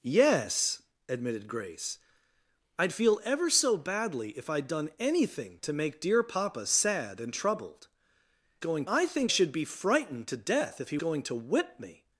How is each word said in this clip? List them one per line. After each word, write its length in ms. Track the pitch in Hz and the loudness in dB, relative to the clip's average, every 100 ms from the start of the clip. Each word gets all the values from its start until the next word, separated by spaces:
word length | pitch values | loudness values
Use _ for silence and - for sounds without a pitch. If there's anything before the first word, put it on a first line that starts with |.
"Yes," 760 | 120 170 294 180 98 - - - _ _ - | 4 6 6 6 0 -2 -2 -4 _ _ -6
admitted 400 | 127 123 113 104 | -4 -2 -4 -6
Grace; 520 | 113 98 80 - - _ _ _ _ _ _ _ - | -8 -8 -10 -10 -10 _ _ _ _ _ _ _ -2
"I'd 120 | 180 | 0
feel 300 | - 226 214 | 4 4 4
ever 240 | 220 285 339 | 2 0 4
so 260 | - 269 | 4 4
badly 540 | 196 143 202 226 135 107 - | 0 0 -2 -2 -4 -6 -8
if 120 | 139 | -4
I'd 160 | 151 | -4
done 260 | 135 156 151 - | -2 -4 -4 -2
anything 640 | 247 339 254 - 101 - | 0 2 2 0 -10 -8
to 140 | - | -6
make 260 | 147 156 - | -2 -2 -2
dear 240 | 175 226 | 2 2
papa 440 | 233 185 202 120 98 | 2 -2 -4 -6 0
sad 520 | - 208 190 107 98 | 2 2 0 -4 -8
and 140 | 117 | -8
troubled; 560 | - 196 214 90 - - _ _ _ _ _ _ _ | -2 0 0 -6 -14 -20 _ _ _ _ _ _ _
going 260 | 165 160 | -2 -2
I 220 | 143 254 349 | 0 2 2
think 260 | 302 240 | 0 0
should 260 | - 175 | 2 2
be 100 | 156 | 0
frightened 640 | 143 - 190 285 214 123 110 | -6 -2 2 2 0 -10 -8
to 100 | 123 | -8
death 440 | - 151 147 - | -2 0 -2 -6
if 80 | 127 | -6
he 80 | 147 | -2
going 260 | 165 156 | -2 -2
to 140 | - 120 | -4 -6
whip 420 | 117 240 349 - | 2 0 0 -10
me." 260 | 95 80 _ | -16 -18 _